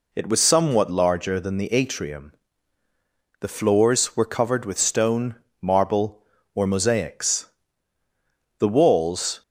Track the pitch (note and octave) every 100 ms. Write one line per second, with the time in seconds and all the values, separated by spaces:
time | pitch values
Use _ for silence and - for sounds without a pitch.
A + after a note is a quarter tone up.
0 | _ - F2 A2 - E3 E3 A#2 F2+ F2+
1 | F2+ F2+ G2 F#2+ F#2 G2 G#2 B2 C3 -
2 | D#2 D2 C#2+ _ _ _ _ _ _ _
3 | _ _ _ _ G2+ - G#2+ G#2 A2+ B2
4 | - - A2 - A2+ B2 G#2 F2+ - -
5 | A2+ A#2 B2 A2+ _ _ F2+ F#2+ G2 G#2
6 | G#2 - _ _ _ - G2 G2 G#2+ A2+
7 | D#2 - - - - _ _ _ _ _
8 | _ _ _ _ _ _ G#2 A#2 E3 F#2
9 | E2 F2+ - - _